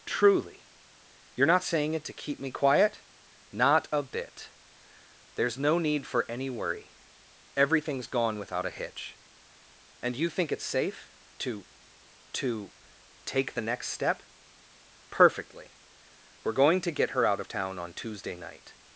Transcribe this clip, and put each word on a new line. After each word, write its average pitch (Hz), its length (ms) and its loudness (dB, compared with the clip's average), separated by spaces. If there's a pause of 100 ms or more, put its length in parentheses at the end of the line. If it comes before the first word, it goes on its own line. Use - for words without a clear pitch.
"Truly. 101 600 2 (680)
You're 135 120 4
not 175 160 4
saying 151 300 0
it 156 120 -4
to 123 80 -10
keep - 260 -8
me 139 100 -6
quiet?" 147 540 2 (480)
"Not 135 400 2
a 147 100 0
bit. 92 500 -8 (840)
There's 120 220 -2
no 151 200 2
need 151 300 0
for - 240 -2
any 131 180 -6
worry. 90 460 -6 (640)
Everything's 139 500 0
gone 113 320 0
without 92 260 -4
a 87 100 -6
hitch." - 420 -10 (840)
"And 123 140 -4
you 160 140 0
think 156 240 -2
it's - 120 -6
safe, - 460 -4 (280)
to, 107 260 -6 (680)
to, 113 380 -4 (540)
take - 280 -2
the 110 140 -4
next 120 220 -4
step?" 156 340 -2 (840)
"Perfectly. 92 680 2 (680)
We're 110 100 0
going 151 280 6
to 175 100 -2
get 135 180 0
her 123 160 2
out 101 160 2
of 98 80 -8
town 95 320 -4
on 87 160 -8
Tuesday 104 400 -8
night." 87 400 -16 (220)